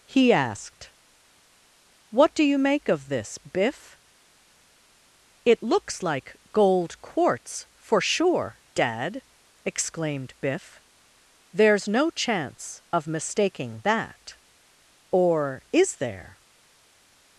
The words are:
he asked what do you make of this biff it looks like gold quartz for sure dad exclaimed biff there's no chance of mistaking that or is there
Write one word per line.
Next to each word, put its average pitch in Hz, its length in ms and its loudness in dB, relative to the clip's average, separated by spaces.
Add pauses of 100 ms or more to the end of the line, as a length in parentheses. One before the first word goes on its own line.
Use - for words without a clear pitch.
he 254 280 6
asked - 600 -2 (1160)
what 277 240 4
do 320 100 0
you 285 140 2
make 277 320 0
of 143 180 -2
this 131 300 -6
biff - 640 -4 (1500)
it 233 160 4
looks 277 420 -2
like 151 360 -4 (160)
gold 185 480 2
quartz - 760 -4
for - 240 0
sure 254 640 -2 (120)
dad 139 500 -4 (420)
exclaimed 147 760 -6
biff - 400 -6 (720)
there's 208 340 4
no 254 240 0
chance - 720 -6 (120)
of 139 140 -2
mistaking 156 760 -4
that - 560 -4 (760)
or 160 520 0 (100)
is 359 240 2
there 104 420 -10 (1000)